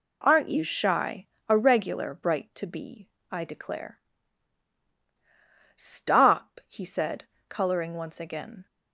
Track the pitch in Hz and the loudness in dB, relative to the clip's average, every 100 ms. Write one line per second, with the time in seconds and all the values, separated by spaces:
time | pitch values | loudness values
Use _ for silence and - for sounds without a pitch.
0 | _ _ - 311 - - 311 - 202 165 | _ _ 4 4 4 -2 -2 0 0 0
1 | - - - _ - 214 247 240 185 - | -2 -8 -16 _ 2 4 6 4 2 -6
2 | - 160 175 156 - - 175 165 85 - | -6 -2 0 0 -4 -10 -8 -8 -12 -16
3 | 190 _ _ 180 165 156 - - - - | -20 _ _ -8 -8 -10 -8 -8 -10 -16
4 | _ _ _ _ _ _ _ _ _ _ | _ _ _ _ _ _ _ _ _ _
5 | _ _ _ _ _ _ _ - - - | _ _ _ _ _ _ _ -10 -6 -4
6 | - 180 262 170 - - _ - 180 - | 2 6 6 4 -2 -20 _ -10 -6 -4
7 | 156 - - _ _ - 185 180 165 170 | -4 -6 -14 _ _ -2 0 0 -4 -8
8 | 160 - 165 156 - 185 - _ _ | -8 -10 -8 -10 -10 -16 -20 _ _